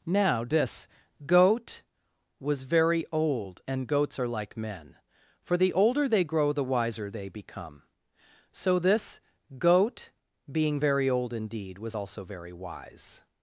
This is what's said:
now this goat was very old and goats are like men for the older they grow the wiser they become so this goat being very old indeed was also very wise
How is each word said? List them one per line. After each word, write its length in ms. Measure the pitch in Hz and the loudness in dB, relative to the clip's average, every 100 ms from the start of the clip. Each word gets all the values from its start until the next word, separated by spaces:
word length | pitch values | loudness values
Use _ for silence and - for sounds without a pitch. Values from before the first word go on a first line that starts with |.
now 380 | - 196 190 120 | 0 2 2 0
this 440 | 120 156 127 - - _ _ _ | 0 0 0 -6 -18 _ _ _
goat 560 | 143 180 185 233 247 - _ _ _ _ _ _ | 2 6 6 4 -2 -16 _ _ _ _ _ _
was 240 | 139 139 | -4 -4
very 420 | 131 165 165 170 - | 2 4 4 2 0
old 500 | 156 156 127 98 90 - | 0 0 0 -4 -10 -4
and 200 | 131 123 | -4 0
goats 320 | 147 147 - | 0 0 -2
are 100 | 123 | -2
like 280 | 117 107 - | -2 -6 -6
men 400 | 107 92 76 - _ _ _ _ | -6 -6 -12 -20 _ _ _ _
for 140 | - 175 | -2 2
the 160 | 185 | 2
older 360 | 180 214 254 277 | 4 2 4 2
they 160 | 208 | 2
grow 280 | 170 160 147 | 2 2 2
the 120 | 143 | 0
wiser 460 | 131 127 117 113 101 | 0 0 0 -2 -6
they 180 | 104 98 | -6 -8
become 540 | 104 - - 82 73 _ _ _ _ _ _ _ | -10 -10 -10 -10 -14 _ _ _ _ _ _ _
so 260 | - 190 180 | -4 0 2
this 420 | 170 214 - - _ _ _ 131 | 4 2 -2 -18 _ _ _ 0
goat 540 | 170 180 220 - - _ _ _ - | 4 4 4 -2 -18 _ _ _ -6
being 280 | 147 156 147 | 0 0 2
very 320 | 147 139 135 | 0 2 2
old 240 | 127 123 | 0 0
indeed 460 | 117 110 110 95 92 | -4 -4 -6 -8 -8
was 180 | 110 | -6
also 300 | 104 98 - | -6 -6 -10
very 280 | 92 92 87 | -10 -10 -10
wise 720 | 87 90 76 64 60 - - _ _ | -10 -10 -10 -14 -18 -20 -20 _ _